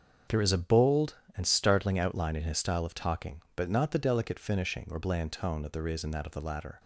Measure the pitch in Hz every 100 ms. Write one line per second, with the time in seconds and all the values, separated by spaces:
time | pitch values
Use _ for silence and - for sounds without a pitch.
0 | _ _ _ 110 101 92 87 113 131 147
1 | 151 - - - 92 - 104 98 101 95
2 | 90 87 80 78 80 78 - 87 82 -
3 | 87 82 - 73 _ - 90 110 151 156
4 | 135 120 113 - - 101 90 - 73 82
5 | 92 85 80 - 92 78 73 80 80 80
6 | 78 78 76 73 78 76 76 -